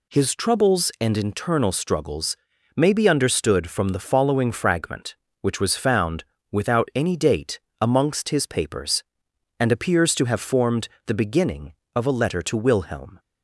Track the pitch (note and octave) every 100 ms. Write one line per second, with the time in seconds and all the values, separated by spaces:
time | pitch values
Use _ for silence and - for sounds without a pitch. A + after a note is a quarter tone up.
0 | _ C#3+ C3+ - - A#3 G#3 F#3 F3+ -
1 | A2+ G#2 G#2 G2 - D#3+ G#2 - - D#2+
2 | D2+ D2+ E2 - _ _ _ - E3+ G#3+
3 | G#3+ D3+ B2+ - A#2 F#2+ E2+ - G2 F#2+
4 | - C3 C#3 C3+ B2 - G#2+ F2 - -
5 | - - _ _ F#2+ - F#2+ - C3+ A#2
6 | E2+ E2 - _ _ G#2 G2+ A#2 - B2
7 | E3 E3+ D3+ F2+ C#2+ - _ _ A#2 B2+
8 | D3 - - D3 - - D2+ - C#2 -
9 | _ _ _ _ _ _ A#2 A#2 - E3+
10 | E3 - B2 A2 - C3 A#2+ A#2 - _
11 | - A2 G#2 C3+ E3 D2 C#2+ _ _ A#2+
12 | A#2+ B2 G#2+ F2 D#2+ A2 B2 G#2+ E2+ C#2+
13 | C#2 F#2 _ _